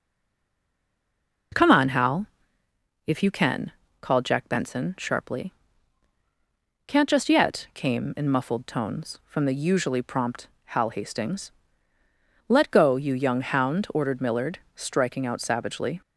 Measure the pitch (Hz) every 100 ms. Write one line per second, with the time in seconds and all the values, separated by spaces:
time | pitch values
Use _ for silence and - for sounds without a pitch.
0 | _ _ _ _ _ _ _ _ _ _
1 | _ _ _ _ _ - 339 180 131 135
2 | 123 156 214 _ _ _ _ _ _ _
3 | - 160 196 - 147 - - _ _ _
4 | - 131 123 123 _ 120 123 123 170 185
5 | - 127 - 127 190 _ _ _ _ _
6 | _ _ _ _ _ _ _ _ - 285
7 | 294 285 - 311 - - - - 139 120
8 | 135 - 143 131 - 120 - 135 104 -
9 | - - _ 156 139 135 156 190 143 127
10 | - 135 120 - - _ - 131 110 -
11 | 101 - 113 196 - _ _ _ _ _
12 | _ _ _ _ _ 254 302 214 151 131
13 | 143 131 135 123 131 139 131 170 208 156
14 | 135 127 127 117 135 185 _ - - 151
15 | 123 - 127 120 - 117 104 - 120 175
16 | _